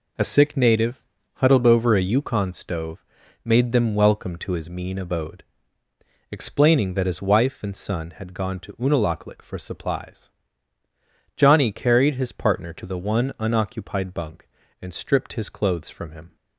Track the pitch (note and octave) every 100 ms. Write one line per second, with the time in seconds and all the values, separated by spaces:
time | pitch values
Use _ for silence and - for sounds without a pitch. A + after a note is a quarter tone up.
0 | _ - G#2 - C#3+ - B2 A2 A#2 B2
1 | _ _ _ _ C3 C3 A#2+ A#2 A#2+ G#2
2 | F#2 B2+ - A2+ F#2+ F2 - E2+ D#2+ D#2+
3 | _ _ _ _ A2+ A#2 B2 A#2+ A#2 G#2
4 | G#2 G#2 F#2 E2+ - F2 D#2+ F2+ F2+ F#2
5 | F2 E2+ D#2 - _ _ _ _ _ _
6 | _ _ _ G#2 - - D3+ D#3 F#2+ F#2
7 | F#2 E2+ F#2+ G#2 C3 - G2+ F#2+ - F2+
8 | E2 - F2+ F2+ F#2+ F#2+ - - C3 C#3+
9 | F#2+ E2 - - _ F#2+ - - F#2 E2
10 | E2 - _ _ _ _ _ _ _ _
11 | _ _ _ - C#3 D#3 B2 - B2 A#2+
12 | C#3+ B2+ F2+ - A2 F#2+ E2+ E2+ F#2 F#2
13 | G2 A2+ C3 - A2 A2+ G#2 - - G2+
14 | F#2 F2+ D#2+ - _ _ _ _ F#2 -
15 | - C3+ - - G#2+ - G2+ F2 - -
16 | E2 D#2+ E2+ _ _